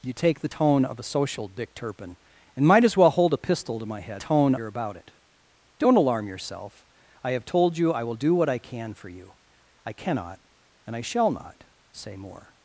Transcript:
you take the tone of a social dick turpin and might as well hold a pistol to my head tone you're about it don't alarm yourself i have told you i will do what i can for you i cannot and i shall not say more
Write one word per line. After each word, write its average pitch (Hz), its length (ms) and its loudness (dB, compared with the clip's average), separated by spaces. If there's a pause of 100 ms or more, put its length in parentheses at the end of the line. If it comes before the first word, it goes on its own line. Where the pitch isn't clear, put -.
you 127 100 -8
take - 260 2
the 147 100 -6
tone 143 380 4
of 117 140 -8
a 113 40 -14
social 135 440 -2
dick 98 280 -10
turpin 101 420 -12 (380)
and 135 120 2
might 214 180 8
as 226 100 2
well 180 140 8
hold 175 240 4
a 147 40 0
pistol - 420 -4
to 110 60 -8
my 107 160 -10
head 98 220 -12
tone 139 380 2
you're 113 120 -6
about 107 300 -8
it - 140 -20 (680)
don't 254 180 6
alarm 123 300 2
yourself 95 600 -12 (360)
i 127 100 -4
have 123 120 -4
told 175 320 2
you 165 160 2
i 120 120 -4
will 117 100 -6
do 143 200 0
what 170 140 2
i 127 100 -2
can 113 360 -10
for - 140 -18
you 90 260 -18 (500)
i - 80 -8
cannot 95 480 -6 (460)
and 113 100 -8
i 117 40 -6
shall 220 300 0
not - 340 -10 (280)
say 101 240 -16
more 92 380 -18 (100)